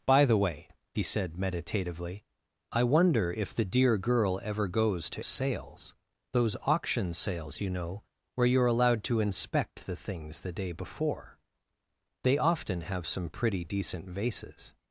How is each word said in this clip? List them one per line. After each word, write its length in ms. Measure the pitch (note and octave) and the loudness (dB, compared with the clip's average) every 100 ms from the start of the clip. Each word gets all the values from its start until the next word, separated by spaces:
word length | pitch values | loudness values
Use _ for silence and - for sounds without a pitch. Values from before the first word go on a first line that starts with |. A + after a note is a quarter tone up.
"By 200 | - C3+ | 6 6
the 120 | C3+ A2 | 6 6
way," 320 | F#2+ D#2 - _ _ | 4 0 -14 _ _
he 100 | - | -2
said, 340 | F#2+ A2 F2+ E2+ | 0 0 -2 -2
meditatively, 840 | F#2+ F2 - G#2 F2 E2 F2 G2 _ _ _ _ _ | -2 -2 -2 -2 -2 -4 -8 -8 _ _ _ _ _
"I 120 | A#2+ | 0
wonder 480 | B2 D3 F#3 B2+ F2 | 4 4 6 4 2
if 220 | G2 G2+ | -2 -4
the 120 | - | -2
dear 320 | G2 A#2+ C3 G#2+ | 0 4 4 2
girl 420 | F#2 B2 G2+ F#2 | 2 2 2 0
ever 240 | G#2+ G#2 G2 | -2 -2 0
goes 420 | G2+ A2 F2+ - | 2 2 0 -4
to 140 | - | -4
sales 680 | - - C3+ A2 - - - _ _ _ _ | -2 0 0 -4 -6 -14 -16 _ _ _ _
those 240 | B2 A#2 F#2+ | 0 0 0
auction 500 | - D#3+ - B2 F#2 | 0 0 0 -2 0
sales, 480 | - - F2 E2 - | -2 -2 -4 -6 -4
you 80 | G2 | -4
know, 340 | F2+ E2+ G2+ _ _ _ | -2 -4 -8 _ _ _
where 120 | - B2 | 0 2
you're 200 | B2+ B2 | 4 2
allowed 360 | A#2 B2 A#2 | 4 2 2
to 160 | - A2+ | 0 0
inspect 680 | G#2 G2 - D#3 - - - | 2 0 0 0 -2 -8 -8
the 100 | F2 | -6
things 440 | - F2+ F2+ F2 | -6 -8 -8 -8
the 120 | F#2+ | -8
day 180 | F2 F#2+ | -4 -6
before? 680 | E2+ - - D#3 A2+ - - _ _ _ _ _ _ _ _ | -6 -10 -2 -2 -2 -10 -20 _ _ _ _ _ _ _ _
They 140 | B2+ C#3 | 2 4
often 460 | C#3+ E3+ - F2 | 2 0 -2 -4
have 240 | D#2+ F#2+ E2+ | -2 -4 -2
some 220 | - F2 | -4 -4
pretty 360 | - A#2 F#2+ | -2 0 0
decent 420 | E2+ G2+ F#2 F2 F#2 | -2 -2 -2 -6 -8
vases." 680 | F#2 A#2 - - - - _ _ | -4 -4 -4 -8 -16 -20 _ _